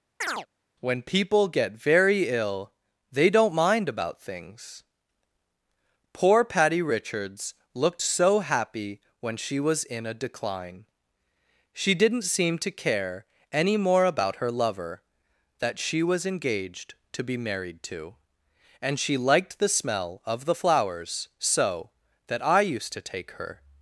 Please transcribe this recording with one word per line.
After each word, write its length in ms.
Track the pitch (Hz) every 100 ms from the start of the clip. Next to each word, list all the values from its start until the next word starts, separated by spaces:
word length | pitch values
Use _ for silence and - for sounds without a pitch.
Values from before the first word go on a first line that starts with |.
| _ _ - 240 - _ _ _
'When 220 | 123 127
people 460 | - 190 202 208 196
get 240 | 147 104
very 560 | 110 147 165 190 202 156
ill, 440 | 120 104 98 101 _ _ _ _
they 200 | 131 175
don't 240 | 214 220
mind 360 | 160 170 226 170
about 320 | 104 85 -
things. 640 | - 90 82 113 - - _ _ _ _ _ _ _ _ _ _ _ _ _
Poor 320 | - 180 220
Patty 380 | 233 185 156 170
Richards 720 | 160 110 - 110 98 98 - - _
looked 280 | 120 156 175
so 400 | - - 180 208
happy 600 | 147 131 110 110 101 101 _ _
when 160 | 117 113
she 240 | - 139
was 240 | 147 156
in 220 | - 120 113
a 80 |
decline. 680 | 113 131 - 110 95 90 92 113 _ _ _ _ _ _ _ _
She 220 | - 196
didn't 280 | 180 220 240
seem 360 | 180 - 170 165
to 120 | 196
care 540 | - 156 107 92 92 _ _ _
any 240 | 147 180 214
more 280 | 185 185
about 320 | 185 156 98 -
her 140 | 123
lover 520 | 120 117 98 85 90 _ _ _ _ _ _
that 180 | 120 -
she 240 | - 160
was 240 | 170 180 185
engaged 680 | 185 139 104 95 85 - - _
to 100 | -
be 140 | 127 123
married 460 | 113 98 90 85
to, 320 | - 85 80 - _ _ _ _ _ _
and 180 | 131 143
she 180 | - 135
liked 440 | 127 156 190 -
the 80 | 202
smell 520 | - 131 104 87 92
of 200 | - 120
the 100 | 139
flowers 760 | 170 180 151 101 85 85 - - _
so, 520 | - - 113 87 80 _ _ _ -
that 140 | 117
I 200 | 135 185
used 300 | 208 117 -
to 60 | 110
take 300 | - 92 85
her. 300 | - 85 - _ _